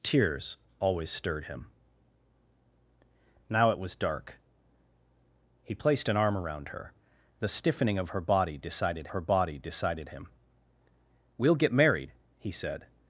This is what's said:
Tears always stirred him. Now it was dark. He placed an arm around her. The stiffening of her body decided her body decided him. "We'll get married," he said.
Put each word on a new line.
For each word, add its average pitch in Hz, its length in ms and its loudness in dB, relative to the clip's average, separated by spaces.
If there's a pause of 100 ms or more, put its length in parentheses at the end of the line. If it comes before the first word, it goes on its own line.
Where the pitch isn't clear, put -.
Tears 90 540 0 (220)
always 87 300 0
stirred 76 360 -4
him. 67 220 -12 (1800)
Now 113 220 6
it 90 80 0
was 92 180 -6
dark. - 440 -4 (1200)
He 110 100 -8
placed 147 340 0
an 104 80 0
arm 104 220 2
around 76 320 -8
her. - 240 -14 (460)
The 107 80 0
stiffening 117 500 0
of 90 120 -4
her 98 100 -4
body 87 380 2
decided 82 520 -4
her 98 100 -4
body 82 380 0
decided 80 500 -6
him. 67 200 -14 (1080)
"We'll 147 180 6
get 139 180 2
married," 117 400 4 (260)
he 104 120 -6
said. - 360 -6 (220)